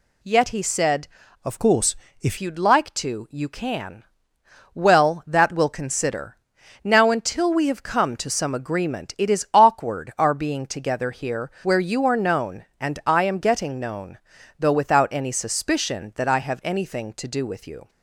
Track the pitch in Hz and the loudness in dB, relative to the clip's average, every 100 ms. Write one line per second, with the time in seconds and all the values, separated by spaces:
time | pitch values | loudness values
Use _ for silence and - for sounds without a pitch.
0 | _ _ 190 220 247 220 180 - 160 143 | _ _ 2 2 2 -2 -4 0 2 0
1 | - _ _ _ 131 - 226 135 - - | -4 _ _ _ -10 0 2 2 0 -4
2 | _ _ - - 185 160 190 277 311 - | _ _ -4 -2 -8 -2 4 4 2 -8
3 | 139 113 113 147 147 - 247 196 95 104 | -8 -8 -10 -8 -8 -8 -8 -8 -10 -16
4 | _ _ _ _ _ - _ 160 190 170 | _ _ _ _ _ -20 _ 0 6 6
5 | 151 165 - 165 170 165 147 - 139 - | 6 0 -2 2 4 4 0 -2 -6 -2
6 | 151 104 69 _ _ _ - - 202 220 | -2 -4 -12 _ _ _ -20 -12 2 6
7 | 226 226 - - 349 330 294 254 - 240 | 6 2 -2 0 2 2 0 -2 -4 -2
8 | 165 120 139 - 147 127 131 175 170 113 | -2 -2 -6 -4 -2 -4 -2 -2 -2 -4
9 | - - 202 196 - 202 226 220 120 98 | -10 -4 -2 0 2 8 8 6 -6 -6
10 | 78 - 156 143 151 139 135 143 135 127 | -8 0 0 2 -4 -6 -8 -8 -4 -4
11 | 127 - 131 117 127 - 185 185 180 240 | -4 -6 -6 -6 -8 -6 0 0 0 0
12 | 269 240 185 160 110 90 - _ 139 147 | 0 0 0 0 -2 -8 -20 _ -6 -4
13 | - 165 190 190 208 233 156 131 120 104 | 0 2 2 0 0 0 -4 -6 -6 -8
14 | 92 90 _ - - _ 151 147 147 143 | -12 -18 _ -20 -20 _ 0 0 4 2
15 | 135 143 131 - 113 - - 311 - 110 | 4 -2 -4 -6 -6 -6 -2 -2 -2 -6
16 | 107 - 127 131 139 127 165 190 185 127 | -8 -4 0 0 -2 -6 -4 -6 -6 -8
17 | 110 - 131 135 123 95 - 65 - _ | -10 -12 -6 -6 -6 -8 -12 -16 -18 _